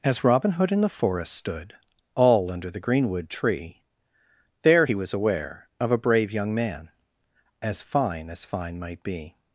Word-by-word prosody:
As 135 -3 +2
Robin 130 +11 +4
Hood 185 +2 +1
in 200 +1 +2
the 210 - +3
forest 90 - -1
stood, - - -4 0.4
All 120 -7 +5
under 90 0 -8
the - - -9
greenwood 120 - -1
tree, 85 0 -3 0.8
There 160 0 +7
he 135 -7 +2
was 95 -1 -3
aware 105 +2 -3
of 120 -1 -1
a 120 - +5
brave 115 -3 +2
young 105 0 -3
man, 95 -9 -4 0.7
As 110 -3 -2
fine 95 - -2
as 85 +2 -7
fine 85 -3 -7
might 85 0 -11
be. 85 -5 -9
105 Hz, 170 wpm, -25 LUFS, 90-125 Hz, 0.8 s, There